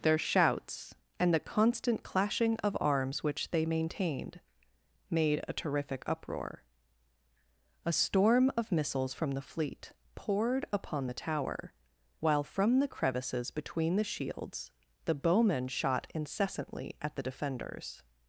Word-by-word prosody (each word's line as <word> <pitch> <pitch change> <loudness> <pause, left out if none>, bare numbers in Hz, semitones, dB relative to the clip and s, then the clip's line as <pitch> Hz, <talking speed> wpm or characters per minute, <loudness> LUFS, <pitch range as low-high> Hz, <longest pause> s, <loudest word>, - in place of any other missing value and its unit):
Their 155 0 +5
shouts, - - +2 0.2
and 180 -1 +4
the 160 - +5
constant 230 +4 +2
clashing 225 +4 +1
of 205 -2 0
arms 135 -2 +1
which 150 0 -1
they 160 -2 +2
maintained, 160 -1 -2 0.7
made 155 -2 +2
a - - -3
terrific 145 -3 -2
uproar; - - -4 1.2
a 170 - +1
storm 230 +10 +5
of 230 -2 -1
missiles 135 -5 0
from 140 0 -2
the 135 0 -4
fleet 155 0 -5 0.2
poured 230 +6 0
upon 150 -9 -2
the 125 - -3
tower, 150 +1 -3 0.5
while 150 -2 +3
from 215 - +3
the 280 - +3
crevices 125 - -2
between 160 +3 -1
the 215 - +3
shields 210 - -5 0.3
the 165 - +1
bowmen 170 - +3
shot 130 0 0
incessantly 155 -4 -3
at 150 -1 -5
the 135 - -2
defenders. 130 0 -6
160 Hz, 130 wpm, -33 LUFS, 140-200 Hz, 1.2 s, Their